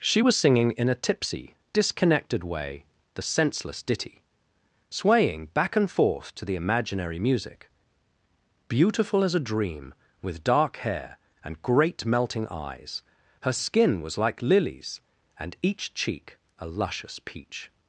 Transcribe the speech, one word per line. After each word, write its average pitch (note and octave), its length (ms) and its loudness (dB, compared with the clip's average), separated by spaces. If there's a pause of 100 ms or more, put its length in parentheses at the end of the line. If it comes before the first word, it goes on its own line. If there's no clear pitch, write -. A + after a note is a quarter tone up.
She A3 200 2
was B3+ 160 6
singing A#2+ 380 4
in B2 180 0
a B2 40 2
tipsy, - 600 -6 (160)
disconnected E3+ 680 2
way D2 420 -6 (300)
the - 80 -8
senseless - 600 -2
ditty, - 440 -6 (640)
swaying B2 680 2
back E3+ 220 0
and G3+ 120 2
forth F#2+ 460 0
to - 100 -12
the F#2+ 120 -2
imaginary F2+ 640 -2
music. A#2+ 480 -2 (1000)
Beautiful G3 560 2
as F3+ 140 0
a C#3 100 0
dream, E2+ 480 -4 (260)
with D#2+ 220 -6
dark C#3 360 2
hair, E2+ 400 -6 (260)
and D#2 180 -10
great D3 420 2
melting A#2 440 0
eyes, C#2+ 540 -10 (400)
her C3 100 0
skin D3+ 480 2
was D#2 180 -6
like A2 240 0
lilies, A#2+ 580 0 (380)
and E2 240 -8
each - 300 -4
cheek - 460 -8 (200)
a E2 80 -10
luscious F2 580 -6
peach. - 460 -14 (180)